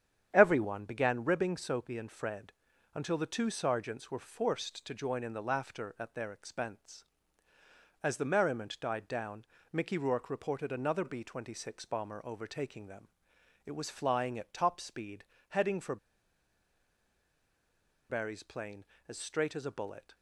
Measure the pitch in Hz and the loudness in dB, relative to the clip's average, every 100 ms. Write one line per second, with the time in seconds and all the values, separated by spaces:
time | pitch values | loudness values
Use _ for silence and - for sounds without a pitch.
0 | _ _ _ 180 202 147 101 101 104 117 | _ _ _ 10 10 10 4 -2 -6 2
1 | 127 120 120 175 185 175 - 127 - 117 | 4 4 4 4 2 -2 -2 -2 -2 -8
2 | 98 - 113 104 92 _ _ _ _ 156 | -8 -4 -4 -4 -10 _ _ _ _ -6
3 | 147 165 156 - 233 - 147 120 110 110 | 0 0 0 0 0 2 2 2 0 -8
4 | - 127 - - 233 143 - - - 123 | -6 -6 -6 0 0 2 -4 -10 -10 -4
5 | 139 127 117 110 107 135 127 - 107 - | -2 -2 -2 -4 0 0 0 -8 -8 -8
6 | 113 120 110 98 - - 117 101 - - | -10 -6 -8 -8 -10 -4 -4 -6 -18 -20
7 | _ _ _ _ _ _ - - - _ | _ _ _ _ _ _ -20 -20 -20 _
8 | 151 131 135 196 180 120 104 - 127 110 | -2 0 2 4 4 2 -4 -6 -2 -2
9 | 101 123 110 104 - - _ 160 165 180 | -2 -6 -4 -10 -16 -20 _ -4 0 0
10 | 139 123 - 135 - 139 143 127 135 165 | 2 2 0 -4 -2 -2 -2 0 0 0
11 | 180 131 113 131 117 110 - - - 113 | -2 -6 -8 -10 -8 -8 -10 -12 -4 -4
12 | 104 104 123 107 110 - 139 117 101 98 | -4 -8 -8 -8 -8 -6 -6 -6 -14 -16
13 | 110 _ _ _ _ _ - 147 147 - | -18 _ _ _ _ _ -10 -8 -8 -2
14 | 139 123 127 120 - - 175 - - - | 2 4 2 -4 -8 2 2 2 -10 -8
15 | 104 101 - _ _ 196 202 190 - 120 | -10 -12 -16 _ _ 0 2 0 -4 -8
16 | _ _ _ _ _ _ _ _ _ _ | _ _ _ _ _ _ _ _ _ _
17 | _ _ _ _ _ _ _ _ _ _ | _ _ _ _ _ _ _ _ _ _
18 | _ 120 110 104 - 127 107 101 - - | _ -2 -2 -6 -10 -10 -10 -12 -18 -20
19 | - 120 - 156 156 151 135 110 101 101 | -14 -10 -4 0 0 -2 -6 -4 -6 -8
20 | - - | -16 -20